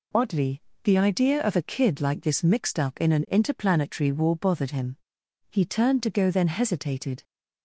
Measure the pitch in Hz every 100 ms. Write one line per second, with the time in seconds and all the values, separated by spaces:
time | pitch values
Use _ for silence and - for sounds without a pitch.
0 | _ 226 247 156 135 139 - - - 190
1 | 202 190 254 294 220 185 - - 254 139
2 | 143 143 156 143 165 240 - - 139 -
3 | 160 156 - 202 220 262 202 165 143 -
4 | 143 143 160 165 196 175 135 139 123 131
5 | _ _ _ _ _ 208 185 - 247 269
6 | 226 196 185 185 175 170 240 160 147 135
7 | 139 127 _ _ _ _